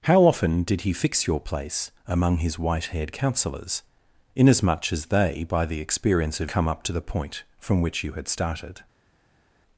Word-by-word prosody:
How 180 +3 +8
often 90 - +4
did 90 0 -1
he 95 -3 -1
fix 85 - +1
your - - +1
place - - -5 0.2
among 90 0 +1
his 80 -1 -3
white 85 0 -2
haired 80 -3 -6
counsellors; 135 +3 -2 0.5
inasmuch 115 - +5
as 80 -3 -3
they, 85 -4 +1
by 85 -1 0
the 80 -1 -5
experience 80 -2 0
of 80 -2 -5
come 80 +2 0
up 80 -1 -4
to - - -2
the - - -3
point - - -7
from 95 - 0
which 85 -1 -2
you - - -6
had - - -10
started! 85 -1 -4
85 Hz, 180 wpm, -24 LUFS, 80-95 Hz, 0.5 s, How